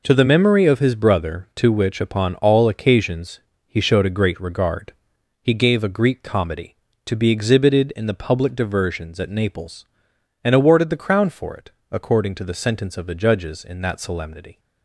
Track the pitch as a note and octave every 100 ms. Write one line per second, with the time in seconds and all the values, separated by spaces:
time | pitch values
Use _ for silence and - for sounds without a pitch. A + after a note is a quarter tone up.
0 | - C3 C3 D#3 G3+ G3+ F3 C3+ C#3 A2+
1 | A2 F#2 E2 E2 - - A#2+ G#2 G2 -
2 | G2+ G2 F#2 F2+ G#2+ A2 A#2 G2+ - A#2+
3 | G2 E2+ F2 - _ _ _ A2 - G#2+
4 | F#2+ F#2 F#2+ E2+ F2+ F2 F2+ E2 - _
5 | _ _ _ _ - A2+ B2 A#2+ G#2+ F#2+
6 | A#2+ C3 - G#2 E2+ D#2+ E2 _ _ _
7 | - A2 A2+ A2 G#2 C3 C#3 C#3 C#3 -
8 | A2 G2 - B2+ C3 B2 A2 G2 F#2 -
9 | E2 E2+ F2 G#2 G#2+ - E2 - _ _
10 | _ _ _ _ A#2+ C3 C#3+ E3 D#3+ D#3
11 | - G3 G3 - E2 - - _ _ G2
12 | - A2+ G2+ F#2+ F2+ F2 A#2+ A2 F#2+ F2+
13 | F2+ E2+ A2 G#2+ E2 D#2 - F2+ F#2 E2+
14 | - E2+ D#2 D#2+ F2+ _ _ _